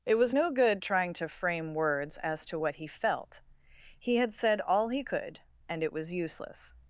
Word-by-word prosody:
It - - +4
was 245 +3 +4
no 310 +5 +3
good 235 -7 +5
trying 185 -2 +1
to 165 0 -3
frame 160 -1 -2
words 150 -1 0
as 155 -1 -2
to 165 - -5
what 155 -2 -1
he 155 - -10
felt. 220 +8 -2 0.6
He 245 -1 +1
had 245 -1 +3
said 215 -1 +3
all 210 +6 +2
he 270 +3 -1
could, - - -5 0.3
and 165 -1 -4
it 155 - 0
was 155 +2 -5
useless. 165 - -5
175 Hz, 200 wpm, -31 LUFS, 155-225 Hz, 0.6 s, good